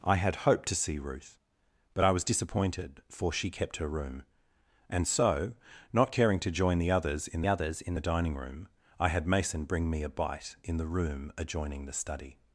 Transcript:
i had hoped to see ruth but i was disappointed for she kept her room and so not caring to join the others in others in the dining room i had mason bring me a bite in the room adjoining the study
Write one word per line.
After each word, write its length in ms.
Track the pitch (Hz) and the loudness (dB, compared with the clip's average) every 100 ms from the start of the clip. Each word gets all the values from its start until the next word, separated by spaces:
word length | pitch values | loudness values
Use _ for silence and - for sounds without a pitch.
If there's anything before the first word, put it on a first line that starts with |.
i 120 | 90 | 4
had 220 | 95 98 - | 4 2 2
hoped 300 | - 127 - | 4 2 2
to 60 | |
see 240 | - - 73 | -4 -2 -4
ruth 400 | 69 67 - - _ _ _ _ _ | -6 -10 -14 -20 _ _ _ _ _
but 120 | - | 4
i 80 | 95 | 4
was 120 | 92 | 4
disappointed 760 | - 113 87 101 95 87 85 69 _ | 2 -2 0 0 0 -2 -10 -14 _
for 220 | - 90 | -4 -2
she 180 | - 98 | 0 -4
kept 280 | - 82 - | -4 -6 -2
her 100 | 76 | -4
room 360 | 78 69 65 - _ _ _ _ _ _ | -4 -4 -10 -14 _ _ _ _ _ _
and 180 | 90 87 | 0 2
so 460 | - 117 73 98 - - - - | 4 4 4 -2 -8 -20 -20 -2
not 180 | 113 127 | 2 2
caring 280 | - 113 95 | 4 4 4
to 120 | 95 | 0
join 280 | 82 92 87 | 2 2 4
the 100 | 85 | 4
others 380 | 92 76 73 - | 2 2 -4 -4
in 140 | 82 98 | -2 0
others 360 | 95 76 - | 0 -2 -4
in 140 | - | -4
the 80 | 85 | -4
dining 340 | 87 85 85 | 0 0 0
room 340 | 69 65 71 92 _ _ - | -2 -8 -12 -16 _ _ -2
i 100 | 87 | 0
had 180 | 85 82 | 2 2
mason 380 | 95 87 82 | 2 2 -4
bring 240 | 73 85 82 | -2 0 0
me 140 | 78 | -2
a 60 | 73 | -4
bite 460 | - 76 71 - - | -4 -4 -4 -12 -12
in 140 | - 82 | -4 -4
the 80 | |
room 480 | 80 90 82 71 71 - | -2 0 -2 -2 -8 -8
adjoining 480 | 82 82 73 69 | -6 -4 -4 -6
the 80 | 69 | -8
study 440 | - - 71 67 - _ | -8 -6 -8 -10 -18 _